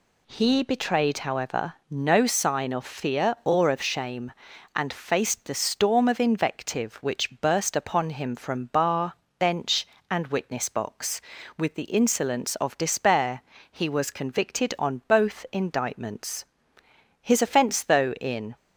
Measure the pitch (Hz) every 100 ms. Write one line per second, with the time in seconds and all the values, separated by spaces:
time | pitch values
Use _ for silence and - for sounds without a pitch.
0 | _ _ _ - 226 269 269 254 - 165
1 | 147 139 139 131 131 - 170 - _ 143
2 | 143 185 240 - 156 139 131 127 - -
3 | 147 135 196 233 - 175 165 135 - 147
4 | 123 123 123 - - - - - 143 -
5 | - 175 214 - - 139 - - 202 233
6 | 247 240 240 220 - - - 131 110 -
7 | 139 - - 131 156 185 - 147 - 175
8 | 165 139 131 123 - 127 123 156 170 170
9 | 175 - _ _ 180 170 - - - _
10 | _ 175 147 135 - 123 - 113 107 _
11 | - - - - - - 160 - - 202
12 | 233 - 139 123 127 - 139 - 160 -
13 | 202 170 123 127 _ - - - 160 143
14 | 139 - 135 156 - - 247 - 143 127
15 | _ 220 214 - - 196 185 139 127 -
16 | 117 104 - - - _ _ _ _ _
17 | _ _ - 240 233 269 247 - - 147
18 | 131 - 135 117 107 117 _